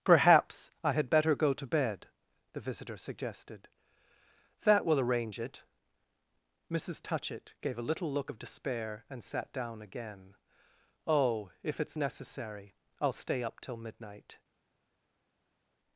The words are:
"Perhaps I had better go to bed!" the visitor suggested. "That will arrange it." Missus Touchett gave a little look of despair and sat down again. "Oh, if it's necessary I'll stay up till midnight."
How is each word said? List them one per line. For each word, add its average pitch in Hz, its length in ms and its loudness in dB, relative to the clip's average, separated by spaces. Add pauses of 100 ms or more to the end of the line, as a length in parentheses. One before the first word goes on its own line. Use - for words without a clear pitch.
"Perhaps - 680 8 (120)
I 151 100 2
had 139 180 0
better 156 240 4
go 143 180 2
to 135 140 -6
bed!" 120 400 -2 (460)
the 143 60 -8
visitor 110 380 -8
suggested. 110 680 -10 (960)
"That 208 200 6
will 160 160 4
arrange 120 400 0
it." - 240 -8 (1040)
Missus 165 300 -6
Touchett - 640 -6
gave 123 160 -4
a 120 80 -6
little 151 260 -2
look 139 200 -2
of 117 100 -10
despair 113 720 -6
and 123 140 -10
sat - 280 -6
down 117 300 -6
again. 101 540 -12 (680)
"Oh, 120 460 2 (140)
if 156 160 -2
it's - 160 -4
necessary 113 800 -6 (260)
I'll 139 120 2
stay 131 300 -4
up 117 160 -6
till 120 180 -8
midnight." 107 600 -12 (1600)